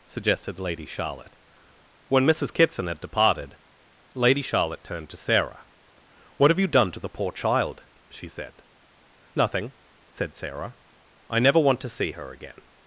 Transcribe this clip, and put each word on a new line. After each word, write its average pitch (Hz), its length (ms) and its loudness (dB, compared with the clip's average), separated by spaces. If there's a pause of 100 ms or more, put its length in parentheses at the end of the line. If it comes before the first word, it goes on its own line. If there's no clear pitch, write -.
suggested 98 540 -2
Lady 87 260 -4
Charlotte. 76 500 -8 (720)
When 131 180 4
Missus 147 260 2
Kitson 160 360 2
had 85 120 -6
departed, 82 580 0 (580)
Lady 131 280 2
Charlotte 82 420 -2
turned 82 260 -8
to - 60 -14
Sarah. 95 460 0 (760)
"What 143 140 6
have 160 80 2
you 190 80 2
done 123 240 4
to - 100 -12
the - 80 -6
poor 95 220 -4
child?" 110 540 -2 (240)
she - 200 -14
said. - 340 -14 (720)
"Nothing," 113 380 0 (380)
said 87 240 -6
Sarah. 78 400 -8 (560)
"I 113 80 0
never 139 200 6
want 139 220 4
to - 80 -8
see 85 240 -4
her 69 200 -12
again." 67 300 -18 (240)